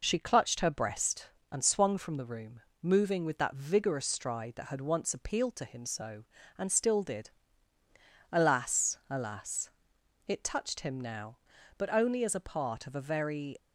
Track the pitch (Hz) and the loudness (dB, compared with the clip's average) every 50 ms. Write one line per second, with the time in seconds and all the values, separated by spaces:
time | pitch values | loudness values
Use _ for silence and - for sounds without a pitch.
0 | - - - 160 _ - - 233 - - - - - 165 147 - 120 101 - - | 0 0 0 0 _ 6 6 6 6 6 0 2 2 2 2 2 -2 -2 0 -2
1 | - - - - - - _ _ _ _ - 135 - - - - 202 196 202 185 | -2 -2 -2 -4 -8 -18 _ _ _ _ -6 0 0 2 4 6 4 4 4 0
2 | - - 156 139 127 117 120 113 110 110 117 117 _ _ _ _ - 170 185 202 | -4 -6 -6 -6 -6 -6 -8 -10 -10 -14 -16 -18 _ _ _ _ 2 4 6 6
3 | 208 190 202 180 165 160 151 - 147 - - 135 139 147 185 214 208 208 156 139 | 6 4 0 -2 -2 -2 0 0 0 -2 -2 -6 -4 2 2 2 4 2 0 0
4 | - - - - - 131 117 113 113 120 120 - 113 - 143 135 135 147 165 165 | -2 -4 -4 -4 -4 -4 -4 -4 -6 -8 -10 -10 -8 -8 -8 -6 0 0 0 0
5 | - - 185 - _ - - 220 254 247 - - 131 - - 120 120 - - - | 0 -4 -6 -6 _ -4 0 0 0 -2 -4 -8 -12 -12 -12 -12 -8 -8 -8 -6
6 | 110 110 107 107 110 _ _ - - - _ - 185 190 - - - 226 220 208 | -8 -10 -10 -12 -16 _ _ -20 -20 -20 _ -8 -4 0 0 2 4 4 2 2
7 | 190 - 120 104 110 - _ _ _ _ _ _ _ _ _ _ _ _ _ - | 0 -2 -6 -6 -8 -12 _ _ _ _ _ _ _ _ _ _ _ _ _ -20
8 | - - _ _ _ _ - 170 165 156 135 123 120 - - - - - - - | -20 -20 _ _ _ _ 4 6 6 8 6 4 2 0 2 2 2 2 -2 -6
9 | _ _ 139 135 120 107 107 98 - - - - - - _ _ _ _ _ _ | _ _ -4 -4 -2 -4 -6 -8 -10 -6 -4 -4 -4 -6 _ _ _ _ _ _
10 | _ _ _ _ _ - 202 - - - - 294 - - - - - 151 131 131 | _ _ _ _ _ -4 -4 -4 -4 -4 -4 -4 -4 -4 -8 -4 -4 -4 -4 -4
11 | 123 117 113 107 104 110 123 _ _ _ _ - - - _ _ 202 - 220 220 | -6 -6 -6 -8 -10 -12 -14 _ _ _ _ -20 -20 -20 _ _ -4 2 4 4
12 | 226 247 247 247 233 208 - 185 _ - - 160 139 120 113 - - 135 131 143 | 4 4 2 0 0 0 -2 -4 _ -4 -4 -2 -2 -2 -4 -6 -8 -8 -8 -8
13 | 135 147 160 156 151 151 151 147 143 143 131 - _ _ | -4 -2 -2 0 0 -2 -2 -4 -6 -8 -10 -14 _ _